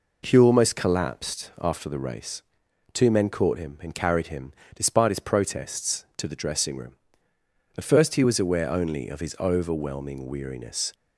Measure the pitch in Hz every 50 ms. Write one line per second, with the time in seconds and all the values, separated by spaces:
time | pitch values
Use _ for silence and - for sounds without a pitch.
0 | _ _ _ _ - - - 127 123 120 120 123 117 - - - - 95 90 90
1 | 87 64 - _ - - - - - - - - - 85 78 - - 76 71 69
2 | 67 65 58 57 - - - - _ _ _ _ _ _ _ _ _ _ _ -
3 | 127 120 110 107 104 101 - - 98 85 58 - 85 71 71 76 - 82 - -
4 | - 87 85 82 82 - 80 67 65 69 _ _ - - - - - - _ 113
5 | 113 110 98 - _ - - 101 98 - - 65 67 - - - - - - -
6 | - _ _ - - 76 71 - - 76 76 - - - 69 65 62 60 _ _
7 | _ _ _ _ _ _ _ _ _ _ _ _ _ _ _ - - - 147 147
8 | 156 - - 147 131 123 113 - 98 87 90 85 82 65 78 90 87 80 78 71
9 | 60 50 73 73 82 78 - - - 92 90 90 85 85 82 78 73 71 69 69
10 | 71 69 69 67 65 64 69 71 67 65 65 62 58 58 - - - - - _
11 | _ _ _